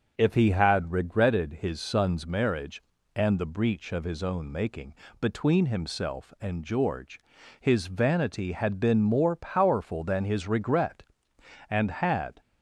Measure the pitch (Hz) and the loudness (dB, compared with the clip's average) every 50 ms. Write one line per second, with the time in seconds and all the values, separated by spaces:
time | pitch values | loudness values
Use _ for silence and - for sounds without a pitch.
0 | _ _ _ - 113 107 - 120 117 107 90 92 101 101 101 98 85 82 85 92 | _ _ _ 2 2 4 6 4 4 4 6 6 6 6 6 4 2 0 -2 -2
1 | 87 85 - 110 113 131 113 95 82 73 78 78 - 90 80 - - - - 110 | -2 0 2 4 4 4 4 0 -2 -4 -6 -6 -6 -6 -4 -6 -8 -2 0 0
2 | 101 92 87 80 78 85 87 98 120 113 87 76 71 71 - - _ _ _ _ | 2 2 0 -2 -4 -4 -2 -2 -2 -2 -2 -4 -8 -10 -14 -18 _ _ _ _
3 | _ _ _ 98 104 104 101 87 90 78 80 101 110 120 104 87 - - 98 87 | _ _ _ 0 2 2 2 0 -2 -4 -2 -2 0 0 0 -2 -6 -8 -6 -6
4 | 78 90 85 78 95 92 92 87 78 71 71 87 107 117 - - 69 69 - _ | -4 -4 -6 -4 -4 -4 -4 -4 -6 -6 -4 -4 -4 -4 -6 -10 -14 -14 -18 _
5 | - - - _ - 113 - - - 147 160 185 185 135 117 92 82 73 - - | -20 -20 -8 _ -4 -4 -4 0 0 2 4 4 2 2 0 -2 -4 -6 -6 -6
6 | 95 76 67 65 - _ - _ 98 95 90 85 80 80 110 127 135 101 69 64 | -4 -4 -6 -8 -14 _ -18 _ -8 -6 -6 -6 -6 -4 -2 0 0 0 -2 -6
7 | 64 _ - - _ _ _ - - - - _ - 139 127 110 85 90 92 90 | -12 _ -20 -20 _ _ _ -20 -20 -20 -20 _ 2 2 2 2 0 -6 -2 0
8 | 117 131 165 175 151 107 - - 98 90 87 - 117 107 101 95 117 117 113 110 | 2 2 2 2 0 -2 -4 -6 -6 -6 -4 -2 -2 -4 -2 0 2 4 4 6
9 | 104 104 113 131 160 170 170 - - - - 185 196 190 143 101 - - 95 80 | 4 4 4 4 2 2 0 -4 -8 -4 0 2 2 4 2 0 -2 -6 -8 -6
10 | 82 90 95 95 98 101 107 104 87 101 110 117 104 117 135 170 147 - - - | -2 -2 -2 -2 0 -2 -2 -2 -2 -2 -2 -2 0 0 0 0 0 -2 -6 -14
11 | - _ _ _ _ _ _ _ _ - - - - _ 104 107 110 98 - - | -20 _ _ _ _ _ _ _ _ -20 -20 -20 -10 _ 0 0 0 0 -2 -2
12 | 170 180 156 95 71 62 - - _ _ _ _ | 0 0 0 -2 -4 -8 -10 -16 _ _ _ _